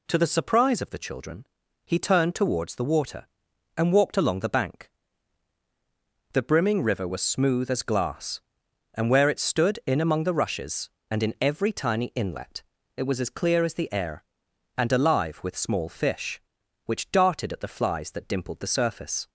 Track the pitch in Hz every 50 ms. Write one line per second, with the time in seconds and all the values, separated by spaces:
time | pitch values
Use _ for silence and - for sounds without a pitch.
0 | _ - - 160 165 151 - 170 - - - 226 254 269 247 - - - - -
1 | - - - - - - 78 98 131 _ _ _ _ _ _ _ _ - 170 175
2 | - - 196 175 160 170 170 - 208 160 95 82 82 - - - 123 139 160 156
3 | 139 - - 64 - _ _ _ _ _ _ _ _ _ _ - 170 175 175 202
4 | 202 - - 196 165 113 92 95 95 110 - 131 104 85 - _ - _ _ _
5 | _ _ _ _ _ _ _ _ _ _ _ _ _ _ _ _ _ _ _ _
6 | _ _ _ _ _ _ - 135 123 - 151 165 180 202 214 196 131 110 98 -
7 | 95 90 90 92 - - - - 135 139 127 123 127 127 131 120 - - 110 101
8 | 90 78 69 - - - - - _ _ _ _ _ _ _ _ _ _ _ -
9 | 113 117 127 135 143 147 135 - - - - 160 160 196 - - _ - 131 143
10 | 160 165 156 156 160 185 170 156 113 95 - - 67 73 - - - - _ _
11 | _ _ 110 107 110 107 - _ 131 143 147 - 196 220 208 - - 127 110 110
12 | 123 - _ 131 107 95 78 62 64 _ _ - _ _ _ _ _ _ _ -
13 | 135 131 135 123 127 120 _ - - 170 170 170 170 165 - - 170 - - 101
14 | 90 80 78 82 _ _ _ _ _ _ _ _ _ _ _ - 123 113 135 131
15 | 139 160 151 110 85 80 76 - - 90 - - - - 110 92 80 85 - -
16 | - 139 - - - - - - _ _ _ _ _ _ _ _ _ - 113 -
17 | - _ - 190 185 185 170 - - 87 - - - 117 - - 120 98 85 80
18 | 76 - _ - - _ 101 92 87 - 82 _ - 95 - - 123 113 - -
19 | 76 - - - - _